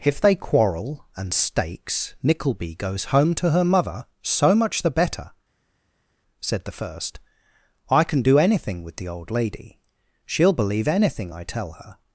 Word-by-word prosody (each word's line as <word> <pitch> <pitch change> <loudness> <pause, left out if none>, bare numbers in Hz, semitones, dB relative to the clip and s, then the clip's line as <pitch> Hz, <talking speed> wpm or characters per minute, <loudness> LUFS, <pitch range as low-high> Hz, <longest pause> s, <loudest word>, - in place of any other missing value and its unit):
'If 145 -1 +1
they 200 -1 +6
quarrel 110 - 0
and 95 -1 -5
stakes - - -1
Nickleby 135 - -1
goes 95 +1 -4
home 145 +5 +3
to 175 0 +1
her 180 +3 +4
mother, 180 0 +1 0.2
so 195 - +4
much 225 0 +2
the 170 - +1
better,' 165 +4 -1 1.1
said - - -3
the - - -10
first. - - -7 0.7
'I 160 - +6
can 145 -5 0
do 135 +3 +6
anything 150 - +1
with 85 -1 -15
the 90 - -7
old 85 +3 -10
lady. 115 -3 -4 0.4
She'll 180 +5 +4
believe 105 - -1
anything 150 - 0
I 85 +1 -11
tell 90 -2 -7
her. - - -19
135 Hz, 160 wpm, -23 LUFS, -, 1.1 s, they